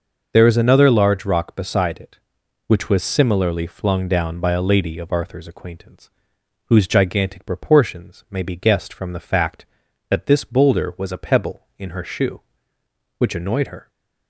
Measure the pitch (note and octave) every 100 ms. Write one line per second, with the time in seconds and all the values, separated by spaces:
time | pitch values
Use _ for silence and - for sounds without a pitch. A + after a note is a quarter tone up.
0 | _ _ _ A2+ A#2 A2+ A#2 C3+ C#3+ A2+
1 | G2+ G2 G2 F2 - - - G2+ F2+ E2
2 | - _ _ _ _ _ _ G#2+ - F#2+
3 | - - B2+ G2+ F2+ E2+ E2+ - G2+ F#2+
4 | F#2 F2+ E2+ F2+ F2 F2+ F#2 G2+ E2+ E2
5 | E2 F2 E2 F2 E2 - F2+ E2 E2+ F2+
6 | - _ _ _ _ _ _ A2 G2 G#2+
7 | F#2 G2+ F#2+ - - F2+ - D3+ A#2+ F2+
8 | F2+ - _ G2 F2+ F2 A2 G2 - -
9 | F2+ F2 - F#2 E2 - - _ _ _
10 | _ F#2+ - C#3+ - B2 C#3+ G2 E2 F2
11 | F#2+ F2+ - B2+ F2+ - _ _ F#2+ F2+
12 | - - B2+ F#2+ _ _ _ _ _ _
13 | _ _ A#2 F2+ F2+ B2 C#3+ - _ _
14 | _ _